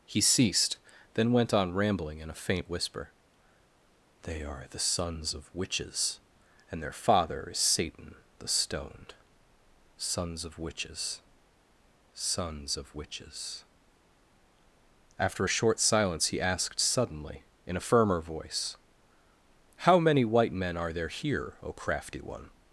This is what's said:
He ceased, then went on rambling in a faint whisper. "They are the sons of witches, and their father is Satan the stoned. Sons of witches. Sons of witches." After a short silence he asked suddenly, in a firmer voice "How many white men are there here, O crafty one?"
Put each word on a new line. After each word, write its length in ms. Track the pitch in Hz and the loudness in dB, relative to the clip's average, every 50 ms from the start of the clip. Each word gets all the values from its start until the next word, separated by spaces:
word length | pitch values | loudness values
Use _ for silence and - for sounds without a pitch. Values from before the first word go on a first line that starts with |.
| _ | _
He 160 | - - 107 | -2 0 2
ceased, 560 | 101 - - - 127 98 80 - - - - - _ - - - - _ _ | 4 4 6 6 4 4 4 2 0 0 -2 -8 _ -20 -20 -20 -20 _ _
then 180 | - 113 120 | 0 2 4
went 220 | 123 120 117 - - | 6 4 4 4 4
on 200 | 104 95 87 87 | 2 2 2 2
rambling 460 | 98 101 104 101 90 82 76 78 78 | 2 2 2 2 0 -2 -6 -8 -10
in 100 | 78 80 | -10 -12
a 120 | 80 - | -12 -8
faint 280 | - - 98 90 - - | -2 -2 -2 -2 -2 -4
whisper. 440 | 85 87 - - - - - - _ _ _ _ _ _ _ _ _ _ _ _ _ _ _ _ _ _ _ _ _ _ - | -4 -4 -4 -6 -6 -10 -12 -12 _ _ _ _ _ _ _ _ _ _ _ _ _ _ _ _ _ _ _ _ _ _ -12
"They 200 | 85 80 76 73 | -10 -8 -8 -8
are 240 | 73 71 67 64 - | -8 -10 -10 -12 -12
the 100 | - - | -6 -2
sons 540 | - - - - 87 85 82 80 78 82 87 | -2 0 0 0 -2 -4 -4 -6 -6 -6 -6
of 200 | 73 - - - | -8 -12 -10 -6
witches, 680 | 85 95 - - - - - - - - - - - _ _ _ _ _ _ _ - _ _ | -6 -4 -4 -4 -4 -4 -4 -2 -2 -2 -2 -2 -6 _ _ _ _ _ _ _ -20 _ _
and 120 | - 82 | -8 -8
their 120 | 78 67 - | -6 -8 -10
father 560 | - - - 110 92 85 76 73 69 - - | -2 4 6 6 6 4 2 -4 -8 -8 -8
is 100 | - - | -2 0
Satan 560 | - - - - 87 76 - - - - - - - _ _ _ | 2 2 2 2 0 -4 -4 -12 -18 -18 -20 -20 -20 _ _ _
the 80 | - | -4
stoned. 680 | - - - - - - 76 71 - - - - - - - _ _ _ _ _ _ _ _ _ _ - _ _ _ _ | -2 -2 -2 0 -2 -4 -6 -6 -8 -14 -16 -18 -20 -20 -20 _ _ _ _ _ _ _ _ _ _ -20 _ _ _ _
Sons 480 | - - - - - 87 85 82 80 85 | -8 -6 -4 -2 -2 -4 -4 -6 -8 -10
of 140 | 82 - - | -12 -10 -8
witches. 640 | 82 78 - - - - 78 - - - - - _ _ _ _ _ _ _ _ _ _ _ _ _ _ _ _ _ _ _ | -8 -8 -6 -8 -10 -10 -8 -8 -6 -6 -8 -10 _ _ _ _ _ _ _ _ _ _ _ _ _ _ _ _ _ _ _
Sons 640 | - - - - - 90 82 78 73 73 69 - | -6 -4 -4 -2 -2 -4 -4 -6 -8 -6 -6 -6
of 180 | 76 69 - | -6 -6 -10
witches." 720 | - 76 76 - - - - 78 - - - - - - - _ _ _ _ _ _ _ _ _ _ _ _ _ _ _ _ _ _ _ _ _ _ _ _ _ _ _ _ _ _ - | -10 -12 -10 -10 -12 -14 -14 -14 -14 -12 -12 -12 -12 -14 -16 _ _ _ _ _ _ _ _ _ _ _ _ _ _ _ _ _ _ _ _ _ _ _ _ _ _ _ _ _ _ 0
After 260 | 92 95 - - | 0 0 2 0
a 60 | 98 87 | 0 0
short 320 | - - 117 113 110 - | 2 4 4 4 4 4
silence 460 | - - 117 107 107 92 85 85 - | 2 4 4 4 4 2 2 0 -2
he 140 | - - - | -2 0 0
asked 400 | 92 92 92 87 - - - - | 0 0 0 0 -2 -4 -2 -2
suddenly, 640 | - - - 127 120 - 78 76 73 71 67 67 - _ _ _ _ | 0 0 2 2 0 -2 -4 -10 -10 -10 -12 -14 -16 _ _ _ _
in 120 | - 87 | -6 -6
a 120 | 90 - | -4 2
firmer 340 | - 123 117 110 104 92 85 | 4 6 6 6 6 4 0
voice 560 | 78 82 78 - - - - - - - - - _ _ _ _ _ _ _ _ _ _ _ _ _ _ _ _ _ _ _ | -2 -6 -10 -10 -10 -6 -6 -6 -6 -6 -10 -14 _ _ _ _ _ _ _ _ _ _ _ _ _ _ _ _ _ _ _
"How 220 | - - 170 185 180 | 2 6 8 8 8
many 240 | 160 160 151 139 123 | 8 6 6 6 4
white 280 | 107 113 117 117 87 | 6 6 4 4 4
men 240 | 78 92 92 90 85 | 0 -2 -2 -2 -2
are 160 | 85 85 82 | -2 -4 -4
there 160 | 82 85 82 | -2 -4 -4
here, 500 | 80 - - - 151 123 76 64 65 - - | -4 -6 -6 -4 -2 -2 -2 -4 -6 -10 -10
O 100 | - 78 | -12 -12
crafty 500 | 73 - - - 82 71 - - - - | -10 -6 -4 -2 -2 -2 -4 -10 -12 -12
one?" 300 | - - - 53 58 - - _ _ _ | -12 -12 -12 -12 -14 -18 -20 _ _ _